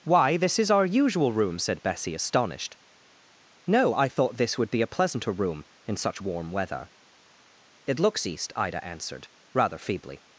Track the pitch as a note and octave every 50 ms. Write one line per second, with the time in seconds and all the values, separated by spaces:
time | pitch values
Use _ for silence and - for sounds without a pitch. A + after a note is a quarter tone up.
0 | _ D#3 F3 F3 C3+ C3+ E3 F3 F3+ F3+ - - A3 G3 G#3 G3 F#3+ F3+ F#3 C4
1 | C#4+ C4 F#3 F3+ D3 B2 G#2+ A2 G#2+ F#2 E2+ F2 - - F#2+ - - G2 F2+ -
2 | - F2+ D#2+ D2+ - - - C3 A#2+ F#2 C2+ - - - - _ _ _ _ _
3 | _ _ _ _ _ _ _ _ _ _ _ _ _ - G3+ B3 B3+ D3+ G#2 G2
4 | C#3 B2+ - - C3 - A#2+ A#2 A#2+ A2+ - - A#2 G#2 - A2+ A2+ - - -
5 | F#3 F3 - A#2+ - A#2 G2 F2+ G2+ F2+ D#2+ D2+ D2+ _ _ _ _ - G#2+ -
6 | - G#2+ - - F#2+ F#2+ F2 E2+ E2+ E2 F2+ G2 F#2+ - - C2 - - _ _
7 | _ _ _ _ _ _ _ _ _ _ _ _ _ _ _ _ _ - C3+ B2+
8 | F3 G#3+ - - - F#2+ D#2+ - - - - A#2 G#2 F2+ E2+ E2 - F2 F2 D#2
9 | - - C#2 B1+ - - _ _ _ _ _ B2+ A#2+ F#2+ E2 D#2+ - - G2+ E2
10 | - C#2 C#2 - _ _ _